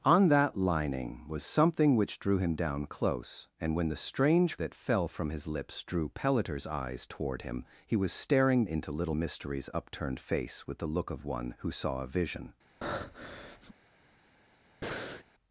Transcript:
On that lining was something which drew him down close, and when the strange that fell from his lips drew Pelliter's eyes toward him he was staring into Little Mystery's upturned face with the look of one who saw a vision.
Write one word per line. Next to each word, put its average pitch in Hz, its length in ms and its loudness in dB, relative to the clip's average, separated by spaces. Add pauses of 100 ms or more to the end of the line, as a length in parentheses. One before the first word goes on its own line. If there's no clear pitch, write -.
On 175 260 8
that 143 280 6
lining 69 680 0
was 76 180 -6
something 151 500 4
which 104 220 2
drew 98 220 2
him 87 160 2
down 73 320 -2
close, - 640 -4 (100)
and 80 160 0
when 82 140 2
the 76 200 -4
strange 160 500 2
that - 180 -6
fell 95 340 0
from 80 220 -4
his 76 160 -6
lips 76 380 -6
drew 80 260 -2
Pelliter's 110 560 -2
eyes 65 400 -6
toward 67 360 -4
him 62 220 -6 (220)
he 117 100 0
was 95 160 2
staring 131 540 4
into 78 260 -4
Little 80 240 0
Mystery's 71 600 -4
upturned 73 460 -6
face - 480 -4
with 69 100 -8
the - 80 -6
look 80 240 -2
of 69 160 -8
one 62 360 -4
who 85 100 -2
saw 67 300 -4
a 65 60 -6
vision. 69 460 -4 (3000)